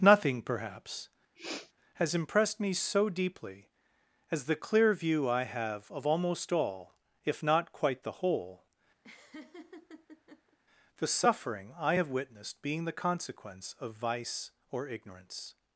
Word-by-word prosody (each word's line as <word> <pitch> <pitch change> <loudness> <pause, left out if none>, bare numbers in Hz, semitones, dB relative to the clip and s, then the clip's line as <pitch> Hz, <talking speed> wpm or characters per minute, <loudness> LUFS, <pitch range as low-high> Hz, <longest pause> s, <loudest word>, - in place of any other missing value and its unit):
Nothing, 175 - +9
perhaps, 110 -5 -6 0.8
has 170 -1 +1
impressed 210 +6 +3
me 200 -2 +1
so 200 +4 +3
deeply 180 - -5 0.6
as 155 -5 -1
the 160 +3 +2
clear 220 +7 +6
view 160 -6 +1
I 125 +1 +2
have 110 -4 -5
of - - -8
almost 175 +4 +1
all, 95 - -1 0.3
if - - -1
not 160 +2 +4
quite 135 -5 0
the - - -7
whole, 95 - -1 2.3
the - - -1
suffering 120 - +2
I 160 +2 +3
have 180 -5 +2
witnessed 130 -5 -6
being 150 +3 -2
the 165 - -2
consequence 110 - -4
of 120 -4 -7
vice 120 +1 -3 0.2
or 130 +2 -4
ignorance. 95 -6 -10
145 Hz, 125 wpm, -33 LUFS, 115-175 Hz, 2.3 s, Nothing